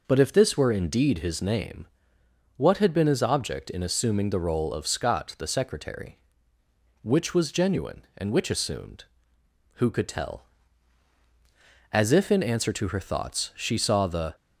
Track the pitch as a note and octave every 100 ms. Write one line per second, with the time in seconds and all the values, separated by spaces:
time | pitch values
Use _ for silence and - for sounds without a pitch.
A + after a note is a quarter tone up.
0 | - C3 C3+ G3 G#3 - C3 G#2 F2 A#2
1 | D3 F2+ F2 D#2+ F2+ A2 - - F2 _
2 | _ _ _ _ _ - G#3 G3 G#3 D#3+
3 | D#3 C3+ A#2 C#3 A2+ C2+ - F2+ F2+ -
4 | A#2+ G#2 G2+ G2 E2+ D#2+ D#2 D2+ - -
5 | A#2+ F#2 - - - - C3 D2 - -
6 | - - _ _ _ _ _ _ _ _
7 | G#2+ C#3+ - F3+ D3+ - F#3+ E3+ B1+ -
8 | _ - G2+ B2 - G#2+ - B1+ G1+ G#1
9 | - _ _ _ _ _ _ - A#2+ -
10 | G#2 - C#2+ - _ _ _ _ _ _
11 | _ _ _ _ _ _ _ _ _ G#2
12 | G#2+ D#3+ G3+ - A#2 A#2 - G2 G2 G2
13 | - - - - - - - A2 - G#2
14 | F#2+ E2+ D#2+ - _ _